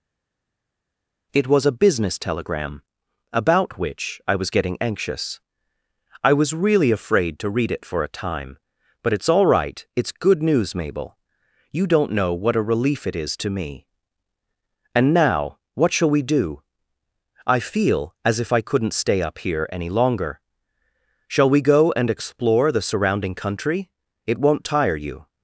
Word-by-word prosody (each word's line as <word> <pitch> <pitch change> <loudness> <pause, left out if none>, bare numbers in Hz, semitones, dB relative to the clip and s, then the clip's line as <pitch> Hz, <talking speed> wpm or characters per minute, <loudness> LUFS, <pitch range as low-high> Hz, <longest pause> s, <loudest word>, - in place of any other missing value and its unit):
'It 140 -1 +2
was 140 0 +4
a 140 -5 +2
business 115 - +3
telegram, 75 -1 -6 0.5
about - - +2
which - - -5
I 100 - +2
was 95 -1 -2
getting 90 -1 0
anxious. 115 -4 -4 0.8
I 135 - +7
was 155 +4 +1
really 205 - +4
afraid 90 -6 0
to 105 - -4
read 115 +1 -1
it - - -5
for - - -3
a - - -8
time; 70 -7 -7 0.5
but - - +1
it's - - -1
all - - +6
right, - - +1
it's 125 +7 -4
good 195 -5 +5
news, 145 - +1
Mabel. 80 -5 -7 0.5
You 180 +6 -1
don't 160 -5 +3
know 95 -5 0
what 115 +7 0
a 110 - +2
relief 120 +5 -1
it 95 - -3
is 80 -3 -4
to 105 - -3
me! 80 -9 -7 1.1
And 130 +6 +4
now 95 - +2 0.2
what 170 +7 +2
shall 165 -3 +3
we 145 0 +3
do? 85 - -1 0.8
I 125 -1 +3
feel 120 - -1
as 115 +1 +2
if 120 - -5
I 120 - +5
couldn't 110 -1 -1
stay 95 - +1
up 80 - -6
here 80 -3 -3
any 90 -2 -7
longer. 120 +2 0 0.9
Shall 135 -1 +4
we 145 +2 +4
go 150 +4 +5
and 120 -1 0
explore 115 +6 +1
the - - 0
surrounding 95 -1 -1
country? 150 - -4 0.4
It 115 - -1
won't 145 +2 +2
tire 145 - +1
you?' 75 -3 -11
115 Hz, 160 wpm, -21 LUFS, 90-145 Hz, 1.1 s, I